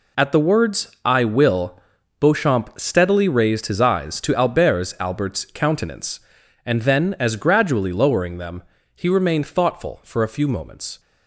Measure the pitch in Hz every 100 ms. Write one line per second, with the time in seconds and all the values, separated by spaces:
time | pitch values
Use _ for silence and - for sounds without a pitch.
0 | _ - 139 160 156 214 233 196 - _
1 | 120 127 117 113 143 92 90 - _ _
2 | _ _ 143 151 151 123 110 - - 175
3 | 180 202 196 123 110 110 - 98 120 90
4 | 73 - - 117 123 117 170 90 90 -
5 | 92 92 98 - - - 151 156 80 65
6 | - - _ _ _ _ 123 117 117 135
7 | 180 196 120 110 156 208 196 117 95 90
8 | 139 110 90 87 87 87 - _ _ _
9 | 175 190 185 156 143 - 175 - 80 -
10 | - 117 110 - 147 101 76 - - -
11 | _ _